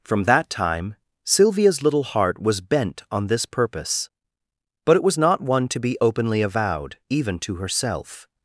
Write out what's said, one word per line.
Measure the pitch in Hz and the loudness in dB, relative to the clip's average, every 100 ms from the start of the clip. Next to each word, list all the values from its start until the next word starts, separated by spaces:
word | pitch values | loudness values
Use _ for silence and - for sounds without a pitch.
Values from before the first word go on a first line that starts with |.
From | - 107 | -2 0
that | 98 139 165 | 4 2 2
time | - 87 82 95 107 _ _ | -4 -2 -2 -6 -12 _ _
Sylvia's | - - 208 202 202 170 | -2 4 4 6 2 4
little | 147 147 | 0 0
heart | 131 110 92 87 | 0 0 0 2
was | 107 101 | -2 -2
bent | 92 147 104 - _ | -2 -2 -2 -6 _
on | 107 101 | -4 -2
this | 117 | -2
purpose. | - - 117 - - - - _ _ _ _ _ _ _ | -2 -2 -2 -4 -6 -6 -8 _ _ _ _ _ _ _
But | - 165 | 2 4
it | |
was | 190 156 | 4 2
not | 156 185 | 2 2
one | 127 131 127 | 0 0 0
to | 123 | -2
be | 120 127 | -4 0
openly | 117 113 113 107 | 0 0 -2 0
avowed | 104 110 104 80 69 - _ | 0 0 -2 -4 -8 -16 _
even | 143 117 90 | -4 -2 -6
to | - 90 | -6 -6
herself. | 95 - 123 85 - - - _ | -4 -4 -4 -6 -8 -18 -20 _